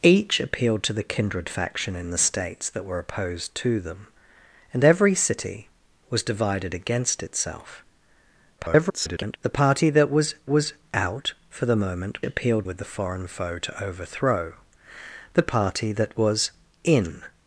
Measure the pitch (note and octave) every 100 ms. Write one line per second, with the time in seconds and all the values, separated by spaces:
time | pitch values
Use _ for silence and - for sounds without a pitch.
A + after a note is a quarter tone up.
0 | F3+ F#3+ G#3 - C3+ - A#2+ G#2+ - G#2+
1 | - - G#2 F#2 E2 - E2+ - - F2+
2 | F2 F2 - G2+ F2 E2+ - - F#2 F2+
3 | - - F#2 F2 - - B2 A2 E2 E2
4 | - _ _ - - - _ B2+ C#3+ F3
5 | G3+ F#3 - - G2 F#2+ - _ _ _
6 | _ A#2+ - G#2 G#2 G2 F#2 F2 - A#2+
7 | B2 - - - - D#2+ - - _ _
8 | _ _ _ _ _ _ E2 D#3 E3 -
9 | - F2 G#2 - - - C#3 C#3 D#3+ D3
10 | C#3+ D3 D3+ - - D3 D3 - _ G2
11 | F#2 A#2 - - _ - A#2+ A2 F#2+ F2+
12 | F#2+ - - - B2 A2 F#2 F2 F2 -
13 | F#2+ F#2 F#2 - F2 F2 - - G2+ F2+
14 | F2 - C3 G2+ E2 - _ _ - -
15 | - - - - - A#2+ G2 - A2 G#2+
16 | G#2+ - G#2+ A2 - _ _ _ E3+ C#3+
17 | E2+ E2 - _